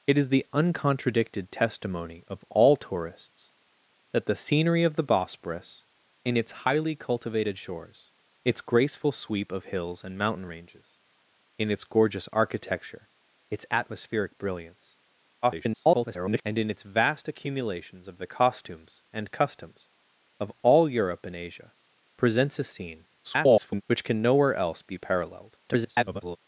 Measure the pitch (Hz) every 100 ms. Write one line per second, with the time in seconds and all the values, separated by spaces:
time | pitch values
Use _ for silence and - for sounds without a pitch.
0 | - 143 135 135 - 143 175 165 143 135
1 | 127 113 113 104 92 - 117 - 101 87
2 | 85 85 _ 98 - 107 123 147 - 92
3 | 82 - - _ - _ _ _ _ _
4 | _ 120 - - - 147 165 170 165 151
5 | 143 101 92 - 90 85 - - _ _
6 | _ _ 123 120 113 - 131 147 160 151
7 | - 120 117 110 107 95 - 85 85 -
8 | - _ _ _ 127 - - 120 139 -
9 | 151 - - 104 104 92 - 95 87 90
10 | 92 95 107 92 92 85 85 82 _ _
11 | _ _ _ _ _ - 107 104 - 110
12 | 110 98 - 110 110 110 - 92 - -
13 | _ _ _ _ _ 107 - 117 - -
14 | - 113 95 _ 101 90 82 87 - _
15 | _ _ _ _ 123 82 117 110 156 127
16 | 117 90 92 110 107 110 107 101 101 107
17 | 123 151 - - 143 139 117 87 - 92
18 | 92 87 90 - 127 123 - 82 82 -
19 | _ 110 107 - 143 - 82 _ - _
20 | _ _ _ _ 101 - 120 151 160 120
21 | 95 87 92 87 87 - - _ _ _
22 | _ _ 123 110 143 - - - 87 80
23 | _ _ - 139 151 110 - 101 - 117
24 | - 110 117 139 139 107 87 80 - 90
25 | - 92 80 90 101 _ _ 123 117 -
26 | 110 101 90 85